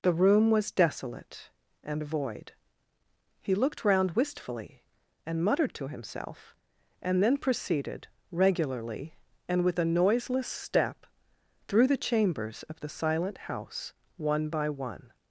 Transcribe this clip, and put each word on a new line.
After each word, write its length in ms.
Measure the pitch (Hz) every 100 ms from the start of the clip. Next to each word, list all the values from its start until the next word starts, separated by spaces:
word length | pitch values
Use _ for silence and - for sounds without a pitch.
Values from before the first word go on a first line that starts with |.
The 100 | 185
room 360 | 165 190 208 220
was 220 | 220 208
desolate 800 | - 165 - 127 120 - - - _ _ _
and 200 | - 151
void. 500 | 147 156 135 107 - _ _ _ _ _ _ _ _ _
He 140 | -
looked 320 | 190 277 -
round 260 | 208 190 190
wistfully, 680 | 175 294 - - 120 104 - _ _ _ _ -
and 160 | 165
muttered 320 | 180 294 269
to 140 | - 139
himself, 680 | 123 - - - - - _ _ _ _ _
and 200 | 180 185
then 140 | 208 277
proceeded 720 | - 240 - 151 120 117 - _ _
regularly, 840 | 170 190 180 143 127 113 110 165 - _ _ -
and 160 | 180
with 140 | 180 175
a 80 |
noiseless 640 | 165 170 185 240 - 254 247
step, 580 | - - 170 117 - - _ _ _ _ _ -
through 200 | 208 254
the 100 | 269
chambers 680 | - 226 202 147 110 -
of 160 | - -
the 100 | 151
silent 480 | - 156 160 185 -
house, 560 | - 120 110 - - _ _ -
one 320 | 151 151 156
by 200 | 156 151
one. 420 | 139 127 90 - _ _